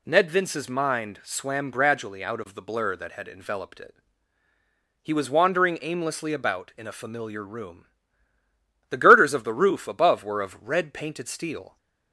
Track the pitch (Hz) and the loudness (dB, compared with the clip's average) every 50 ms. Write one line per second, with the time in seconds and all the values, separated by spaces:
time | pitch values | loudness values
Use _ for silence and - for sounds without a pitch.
0 | _ 131 147 190 208 156 156 196 190 - - 151 127 123 127 135 143 139 127 120 | _ 4 4 4 4 4 0 0 0 0 -6 -8 -6 -4 -4 -2 0 0 0 -2
1 | 110 104 98 - - - - - - 135 135 139 143 135 110 120 139 147 143 127 | -2 -6 -12 -16 -14 -10 -10 -8 -4 -2 -2 -2 -2 -4 0 2 4 4 2 2
2 | - 104 98 95 92 95 117 113 107 98 101 107 92 98 110 117 110 101 92 85 | -2 -12 -10 -8 -6 -6 -6 -6 -8 -10 -12 -14 -10 -6 -4 -2 -2 -2 -2 -4
3 | 87 85 - - 98 - - 95 98 - 107 98 90 - - - - - _ _ | -8 -12 -12 -12 -14 -14 -16 -14 -8 -6 -6 -6 -6 -10 -14 -20 -20 -20 _ _
4 | _ _ _ _ _ _ _ _ _ _ _ _ _ _ _ _ _ _ _ _ | _ _ _ _ _ _ _ _ _ _ _ _ _ _ _ _ _ _ _ _
5 | _ - 156 151 139 120 135 156 175 185 190 180 185 175 170 156 - 156 170 180 | _ -2 -2 -2 0 2 4 4 4 4 4 4 2 2 2 -4 -6 -6 -4 -4
6 | 165 160 151 - - 156 151 139 120 110 95 92 92 - _ - 113 110 - - | -4 -4 -6 -6 -6 -6 -6 -2 -2 -4 -4 -4 -8 -14 _ -14 -12 -12 -12 -12
7 | - 113 113 117 113 110 104 107 104 98 107 117 107 90 85 87 _ _ _ _ | -12 -12 -10 -10 -8 -8 -8 -10 -10 -10 -10 -12 -12 -12 -14 -20 _ _ _ _
8 | _ _ _ _ _ _ _ _ _ _ _ _ _ _ _ _ _ _ 151 127 | _ _ _ _ _ _ _ _ _ _ _ _ _ _ _ _ _ _ -6 6
9 | 135 185 240 233 170 135 139 131 107 117 110 127 185 196 185 - - - 104 - | 10 10 10 10 8 2 2 -4 -4 -4 0 2 2 2 2 0 -6 -12 0 4
10 | 160 175 131 101 98 104 104 104 98 95 92 92 101 110 147 175 180 147 - - | 4 4 4 2 -2 -4 -2 -2 -2 -4 -8 -16 -6 -2 -2 -2 -2 -4 -10 -10
11 | 147 156 147 - 123 - - - 165 165 127 90 92 - _ _ _ _ _ _ | -10 -10 -10 -10 -12 -12 -10 -8 -8 -8 -8 -10 -12 -14 _ _ _ _ _ _
12 | _ _ | _ _